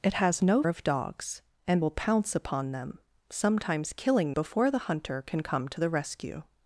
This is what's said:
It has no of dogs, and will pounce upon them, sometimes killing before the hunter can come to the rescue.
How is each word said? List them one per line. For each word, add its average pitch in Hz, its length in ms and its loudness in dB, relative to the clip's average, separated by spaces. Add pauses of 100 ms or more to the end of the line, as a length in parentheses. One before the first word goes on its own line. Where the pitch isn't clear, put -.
It 196 120 4
has 180 260 2
no 196 260 6
of 170 160 -2
dogs, - 600 -4 (220)
and 180 160 4
will 156 120 2
pounce - 440 0
upon 135 380 -4
them, 131 280 -10 (280)
sometimes 185 640 0
killing 202 400 2
before 214 400 0
the 262 160 -2
hunter 147 360 -4
can 156 200 -4
come 135 280 -4
to - 100 -8
the 165 100 2
rescue. - 540 -6 (220)